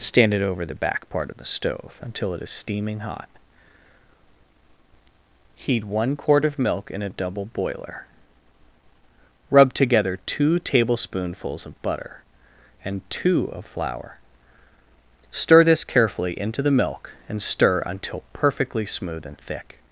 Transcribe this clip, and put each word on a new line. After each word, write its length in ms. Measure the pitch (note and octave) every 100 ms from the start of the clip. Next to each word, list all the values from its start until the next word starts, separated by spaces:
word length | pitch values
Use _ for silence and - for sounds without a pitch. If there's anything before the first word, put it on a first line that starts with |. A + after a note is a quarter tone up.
Stand 300 | - - A2
it 80 | G2+
over 240 | G2 F2+
the 80 | E2+
back 340 | - D#2 - -
part 180 | D#2+ D2
of 80 | -
the 80 |
stove 480 | - - E2+ - - -
until 300 | A#2+ - G2+
it 80 | F2
is 80 | F#2
steaming 520 | - - G#2 G#2+ G#2+
hot. 240 | G#2+ - - - _ _ _ _ _ _ _ _ _ _ _ _ _ _ _ _ _ _ _ _ _
Heat 320 | - - A#2+
one 320 | G#2 G#2 A#2+ D3
quart 300 | - D3 D3+
of 120 | C#3+
milk 320 | A#2+ F2+ -
in 120 | G2
a 80 | G2+
double 400 | - F#2 G2+ G2+
boiler. 540 | - F2 - - - - _ _ _ _ _ - _ _ _ _ _ _ _ _
Rub 220 | C#3 C3+
together 440 | - C3 A#2 G2 F#2 -
two 320 | - D3 E3+
tablespoonfuls 1080 | - B2+ A#2 A#2+ - F#2+ F2+ F2 - D2+ D2+
of 160 | -
butter 300 | G#2 D#2+ - - _ _ _ _ - _
and 200 | G2 G2 -
two 400 | - F3+ E3+ -
of 120 | F2+
flour. 540 | G2+ - D2+ A#1+ - - _ _ _ _ - _ _ _ _ _ _
Stir 320 | - - E3
this 180 | E3 D#3+
carefully 540 | - C3 A2 - F2+ -
into 240 | G#2 A2+
the 80 | C#3+
milk 400 | C3+ E2+ C2 - - -
and 140 | G#2+
stir 400 | - - G#2+ F#2
until 380 | - F#2+ - F#2 -
perfectly 520 | - C#3+ - C3 A2+ G#2
smooth 400 | - F2+ E2 D2
and 140 | D2
thick. 380 | - D2 - - _